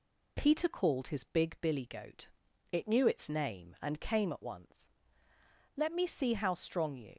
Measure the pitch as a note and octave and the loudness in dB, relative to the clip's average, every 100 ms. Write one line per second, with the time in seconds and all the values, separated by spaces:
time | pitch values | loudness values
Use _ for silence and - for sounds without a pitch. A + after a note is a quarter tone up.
0 | _ _ _ - C#4+ D#4 E4+ - F3 C3 | _ _ _ 2 4 4 2 2 2 2
1 | - C#3+ - E3 E3 - E3 C#3+ A#2+ G#2+ | -2 -6 0 2 2 0 0 0 -4 -10
2 | G#2+ - - _ _ _ _ F3 - A3+ | -12 -14 -18 _ _ _ _ -4 2 4
3 | C4 - - D3+ C#3 F#2+ F2 F2 D3 D3+ | 4 2 -2 0 -2 -4 -14 -6 -4 -4
4 | - A3 G3 C3+ A#2+ F#2 - - - _ | 0 0 0 -2 -8 -10 -12 -14 -14 _
5 | _ _ _ _ _ _ _ - D#4 E4+ | _ _ _ _ _ _ _ -4 -2 0
6 | F4+ - B3 G#3+ G3+ F3 - F#3 D#3 C3 | -2 0 0 2 0 -2 -2 -2 -2 -4
7 | G#2+ | -12